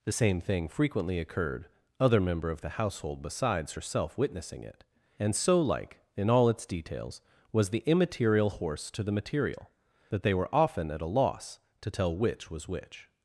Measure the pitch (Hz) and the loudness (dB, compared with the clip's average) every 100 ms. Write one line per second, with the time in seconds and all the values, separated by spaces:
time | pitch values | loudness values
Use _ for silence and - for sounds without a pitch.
0 | - - 110 90 - 92 82 - 147 110 | -4 2 2 2 0 -2 -2 -2 0 0
1 | 87 90 80 - 80 62 - _ _ _ | -2 -2 -2 -4 -4 -4 -12 _ _ _
2 | 131 113 90 85 82 78 82 - 107 - | 4 6 4 0 -2 -4 -6 -4 -4 -4
3 | 78 71 73 - 127 92 76 - - 120 | -8 -8 -8 -4 -2 -2 -4 -10 -6 -4
4 | 78 - 139 92 - 65 53 - - _ | -4 -2 -2 -2 -10 -12 -14 -16 -20 _
5 | _ _ 107 104 - 180 135 67 50 - | _ _ -2 2 4 4 4 0 -4 -18
6 | _ - 101 123 117 110 - 90 - 64 | _ -2 4 6 6 2 -4 -8 -6 -8
7 | 58 - _ _ _ 110 95 107 - 175 | -8 -12 _ _ _ 0 2 0 2 2
8 | 175 - 113 107 104 - 85 73 - - | 2 2 4 4 4 0 -6 -6 -8 -6
9 | 101 104 - 147 104 - - _ _ _ | -2 -2 -2 -2 -2 -4 -14 _ _ _
10 | _ 104 107 92 90 143 160 - 78 76 | _ 0 2 2 2 2 2 0 -4 -4
11 | 80 117 117 - - - _ _ 110 - | -2 2 0 -2 -16 -18 _ _ -8 -2
12 | 90 85 110 - - 78 - 82 - - | -2 2 -2 -2 -10 -12 -8 -8 -8 -20
13 | - _ | -20 _